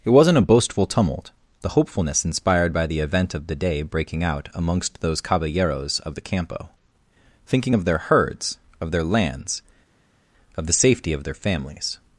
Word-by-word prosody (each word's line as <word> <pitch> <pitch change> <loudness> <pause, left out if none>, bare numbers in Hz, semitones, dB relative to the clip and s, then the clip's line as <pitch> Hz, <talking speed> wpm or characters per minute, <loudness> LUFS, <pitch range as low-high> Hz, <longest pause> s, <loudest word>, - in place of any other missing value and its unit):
It - - -2
wasn't 150 +6 +8
a - - +7
boastful 110 -4 +4
tumult, - - -1 0.3
the - - -5
hopefulness 95 - +1
inspired 85 +1 +1
by 80 0 0
the 80 -1 -3
event 90 +5 -1
of 75 - -8
the 80 - -5
day 75 -1 -2
breaking 80 +2 -4
out 75 -4 -3
amongst 85 0 -3
those 80 -2 -1
caballeros 80 -5 -1
of - - -10
the - - -11
Campo 90 -4 -6 0.8
thinking 130 -2 +2
of 105 -7 +2
their 85 -3 +1
herds, - - +1 0.2
of 80 -1 -6
their 85 -2 0
lands, 80 -6 -1 1.0
of 80 - -6
the 85 - -1
safety 110 -5 +5
of 70 -2 -5
their - - -7
families. 75 -8 -4
85 Hz, 170 wpm, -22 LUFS, 80-95 Hz, 1.0 s, wasn't